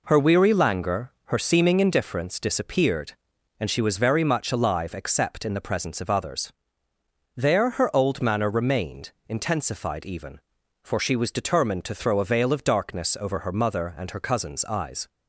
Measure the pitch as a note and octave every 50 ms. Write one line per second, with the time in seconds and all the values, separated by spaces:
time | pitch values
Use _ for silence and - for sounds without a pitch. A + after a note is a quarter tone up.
0 | _ - D#3 D3+ C#3 D#3 E3+ F3+ F#3+ G#3 A3 F#3+ D#3 A#2 G2 F#2 F2 F#2 F2 G2+
1 | B2 - _ _ _ - - A2+ - - E3+ E3+ E3+ F3 F3+ F#3+ G3 F#3+ E3 C3+
2 | - - - F2 E2+ F2+ - - - G#2+ - - G#2 - - F#3 E3+ A#2+ E2+ D#2
3 | D2 - - _ _ _ _ _ _ _ _ _ A2 G#2+ - - A2 G#2+ F#2+ F#2+
4 | A#2+ B2 C#3+ D#3+ E3 D3+ B2 A2+ - - C#3 A#2+ A#2+ G#2+ F#2 E2+ E2+ E2+ - F#2+
5 | - - - - A#2+ - - - - A2 G2+ G2 - - G2+ F2 - E2+ D#2 -
6 | F2+ E2+ G#2 G2 E2 D2 C2+ - - - _ _ _ _ _ _ _ _ _ _
7 | _ _ _ _ _ _ _ B2+ A#2 C#3+ D#3+ G3 A#3 B3+ - - C4 - - C3+
8 | C3 C3+ C3+ - C3 A#2 G#2+ G#2 G#2+ G#2 G2+ A2+ A#2 C3 C#3 A#2+ F2+ C#2+ B1+ C2+
9 | - - _ _ _ - A2 A2+ - - E3 D#3 - - G#2+ - - F2 D2+ D#2+
10 | D#2+ G2 F#2 D#2+ D2+ C#2 C2 - _ _ _ _ _ _ _ _ _ - - G#2+
11 | - - C3 A#2 A#2+ A2 _ B2 - - - E3+ C#3 A2 F#2+ F2+ - - G#2 -
12 | - A#2+ G#2 G2+ G2 F2+ A#2 A#2 B2 B2+ D3 C3+ _ - A#2 G2+ F2+ - - F#2
13 | D#2+ - - - G#2 G2 G2 E2+ - F#2 F2+ G#2 A#2 A2+ G#2 F#2 E2+ F2 E2 C#2+
14 | F#2 F2+ - G2+ - - B2 A2 - D2+ C#2+ C#2 - - G#2+ G2+ E2 C2+ B1 -
15 | - _ _ _ _